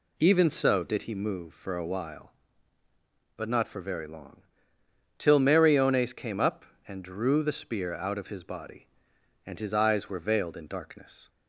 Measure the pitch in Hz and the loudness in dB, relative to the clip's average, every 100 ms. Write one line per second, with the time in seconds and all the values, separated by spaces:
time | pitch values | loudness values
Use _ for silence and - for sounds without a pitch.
0 | _ _ 175 180 165 - - 98 85 104 | _ _ 4 4 2 2 2 2 0 -4
1 | - 101 104 95 82 - 95 87 85 92 | -4 -4 -4 -4 -8 -12 -6 -4 -4 -4
2 | 82 76 - _ _ _ _ _ _ _ | -6 -12 -18 _ _ _ _ _ _ _
3 | _ _ _ - 110 120 110 98 87 87 | _ _ _ -10 -2 -2 -2 -6 -6 -6
4 | 78 80 73 - _ _ _ _ _ _ | -6 -12 -16 -20 _ _ _ _ _ _
5 | _ _ - 147 135 160 160 143 135 131 | _ _ 4 6 6 6 6 6 4 2
6 | 120 - 117 98 139 - - _ - 98 | 0 -4 -6 0 0 -2 -20 _ -12 -10
7 | 92 92 123 147 151 - - 107 90 85 | -10 -2 0 2 0 -4 -6 -4 -4 -4
8 | 95 101 - 98 - 90 78 - _ _ | -4 -4 -6 -10 -8 -10 -10 -18 _ _
9 | _ _ _ _ - 92 107 107 110 107 | _ _ _ _ -12 -8 -2 2 2 2
10 | - 95 90 110 87 85 78 95 80 - | -2 -6 0 0 -2 -8 -8 -8 -10 -18
11 | - - - _ | -20 -20 -20 _